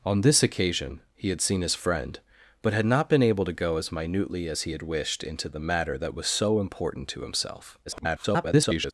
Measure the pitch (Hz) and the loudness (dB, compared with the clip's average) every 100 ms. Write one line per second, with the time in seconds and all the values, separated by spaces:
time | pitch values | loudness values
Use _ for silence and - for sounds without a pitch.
0 | 95 101 120 151 117 - 92 82 67 65 | 0 4 6 6 2 2 0 0 -6 -10
1 | _ _ 98 87 - 95 85 - 90 82 | _ _ -4 -2 0 0 0 -2 0 -2
2 | 65 - _ _ - _ 113 104 110 127 | -4 -12 _ _ -20 _ 0 2 2 2
3 | 156 147 120 98 90 82 85 80 78 80 | 4 4 4 4 0 0 0 0 -2 -6
4 | 82 95 95 90 82 76 85 78 80 80 | -2 -2 -2 -4 -4 -4 -6 -6 -4 -4
5 | - - - 76 - 76 80 85 78 69 | -4 -6 -6 -8 -8 -6 -2 0 0 -2
6 | 82 85 - - 104 107 95 - 85 - | -4 -4 -4 0 2 2 0 -4 -6 -6
7 | 69 - - - - - - - - - | -10 -10 -6 -4 -4 -8 -18 -18 -14 -6
8 | 87 - - 104 - 151 - - - | -4 -2 0 0 4 4 4 4 6